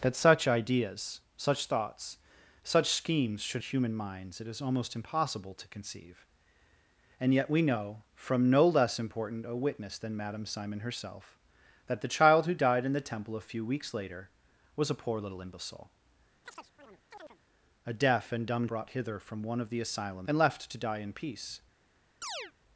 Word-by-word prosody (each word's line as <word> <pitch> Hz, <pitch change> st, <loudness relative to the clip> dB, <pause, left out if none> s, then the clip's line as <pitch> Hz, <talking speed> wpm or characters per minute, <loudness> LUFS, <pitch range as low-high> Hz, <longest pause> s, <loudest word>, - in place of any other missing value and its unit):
That 130 Hz, 0 st, +2 dB
such 160 Hz, +4 st, +7 dB
ideas, 115 Hz, -4 st, 0 dB, 0.2 s
such -, -, +1 dB
thoughts, -, -, -3 dB, 0.5 s
such 165 Hz, -1 st, +4 dB
schemes 140 Hz, -11 st, +1 dB
should 125 Hz, -, -3 dB
human 125 Hz, -1 st, -1 dB
minds 95 Hz, -3 st, -9 dB
it 115 Hz, -, -10 dB
is 115 Hz, +2 st, -8 dB
almost 130 Hz, -3 st, -2 dB
impossible 115 Hz, -6 st, -3 dB
to -, -, -14 dB
conceive, 90 Hz, -4 st, -13 dB, 0.9 s
and 130 Hz, +1 st, +4 dB
yet 135 Hz, +2 st, +3 dB
we 155 Hz, +2 st, +4 dB
know 105 Hz, -6 st, -1 dB
from 125 Hz, -1 st, +2 dB
no 140 Hz, +5 st, +9 dB
less 145 Hz, -9 st, +4 dB
important 115 Hz, 0 st, -6 dB
a 120 Hz, -, -6 dB
witness 120 Hz, -6 st, -3 dB
than 110 Hz, -1 st, -7 dB
Madame 105 Hz, +1 st, -7 dB
Simon 105 Hz, 0 st, -6 dB
herself 120 Hz, +1 st, -9 dB, 0.5 s
that 125 Hz, -4 st, -3 dB
the -, -, -3 dB
child 155 Hz, +5 st, +8 dB
who 175 Hz, -, +1 dB
died 125 Hz, -6 st, +3 dB
in 135 Hz, -, +1 dB
the 145 Hz, -, 0 dB
Temple 110 Hz, -5 st, -8 dB
a 110 Hz, -, -6 dB
few 115 Hz, -1 st, -7 dB
weeks 135 Hz, +5 st, -3 dB
later 95 Hz, -1 st, -8 dB, 0.5 s
was 150 Hz, 0 st, +1 dB
a -, -, 0 dB
poor 115 Hz, -2 st, -4 dB
little 95 Hz, -3 st, -9 dB
imbecile, 95 Hz, -1 st, -11 dB, 1.9 s
a 120 Hz, -, -5 dB
deaf 125 Hz, +3 st, +3 dB
and 115 Hz, -1 st, -2 dB
dumb 120 Hz, 0 st, -1 dB
brought 115 Hz, -1 st, -5 dB
hither 115 Hz, -5 st, -5 dB
from 105 Hz, +3 st, -10 dB
one 120 Hz, +2 st, -3 dB
of 120 Hz, -3 st, -5 dB
the 120 Hz, 0 st, -3 dB
asylums 100 Hz, -5 st, -5 dB
and 150 Hz, -, +2 dB
left 155 Hz, -4 st, +3 dB
to -, -, -8 dB
die 110 Hz, -2 st, -3 dB
in 105 Hz, -1 st, -8 dB
peace. -, -, -9 dB
115 Hz, 170 wpm, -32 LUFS, 105-130 Hz, 1.9 s, no